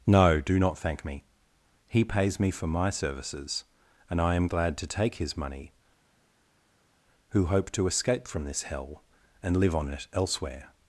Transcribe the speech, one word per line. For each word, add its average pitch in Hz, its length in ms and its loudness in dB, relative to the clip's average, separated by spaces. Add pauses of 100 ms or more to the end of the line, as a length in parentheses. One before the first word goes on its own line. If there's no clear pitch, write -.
No, 90 340 8
do 95 160 2
not 92 220 2
thank 78 260 -6
me. 71 200 -10 (640)
He 113 160 2
pays 98 360 0
me 98 120 2
for - 160 -6
my 87 220 0
services, 71 760 -6 (440)
and 85 100 0
I 87 160 2
am 87 120 2
glad 85 320 0
to 87 80 -8
take 110 280 -2
his 78 220 -6
money, 67 360 -10 (1600)
who 95 180 2
hope 95 260 0
to 95 140 0
escape 123 400 -2
from 76 180 -6
this 69 180 -8
hell 71 400 -10 (380)
and 87 140 0
live 92 200 4
on 76 140 0
it 71 240 -10
elsewhere. 73 600 -4 (140)